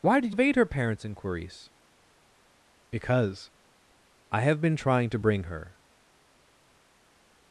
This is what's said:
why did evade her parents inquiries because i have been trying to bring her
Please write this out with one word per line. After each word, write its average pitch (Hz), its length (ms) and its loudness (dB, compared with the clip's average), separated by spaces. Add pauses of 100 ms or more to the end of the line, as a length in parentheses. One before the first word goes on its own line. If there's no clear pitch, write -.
why 240 180 4
did 226 160 -4
evade 262 260 2
her 240 100 6
parents 117 400 -4
inquiries 90 640 -8 (1200)
because 113 640 -2 (800)
i 107 100 2
have 151 180 2
been 160 160 2
trying 127 360 2
to 113 80 -2
bring 101 280 2
her 85 320 -12 (1700)